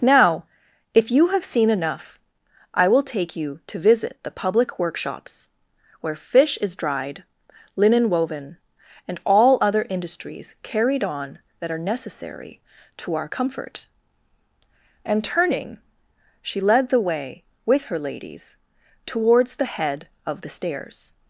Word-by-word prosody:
Now, 265 +1 +6 0.5
if 225 +1 +5
you 300 +7 +6
have 380 0 0
seen 225 -8 +3
enough, 170 -8 -2 0.5
I 180 - +5
will 270 +8 +5
take 200 -12 -3
you 150 -3 -6
to - - -6
visit 225 +6 +3
the - - -7
public 220 +6 0
workshops 170 -2 -4 0.5
where 155 -1 -5
fish 270 - +4
is 195 -3 -2
dried, 140 +2 -4 0.5
linen 225 +3 +5
woven, 160 -3 -2 0.5
and 180 -1 -7
all 230 +7 +7
other 215 +1 +2
industries 180 -2 -7
carried 255 +4 0
on 140 -1 -6 0.2
that 165 -1 -6
are 165 +5 -3
necessary 245 +3 -5 0.3
to - - -6
our - - -4
comfort" 260 +1 -4 1.2
and, 215 -1 0
turning, 345 - 0 0.6
she 200 - -3
led 240 +6 +4
the 255 - +4
way 165 - -4 0.2
with 275 +5 +3
her 170 - -4
ladies 145 -2 -9 0.5
towards 235 +2 +3
the 275 -4 -3
head 155 +1 -3 0.2
of - - -6
the - - -10
stairs. - - -5
205 Hz, 135 wpm, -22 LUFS, 165-250 Hz, 1.2 s, all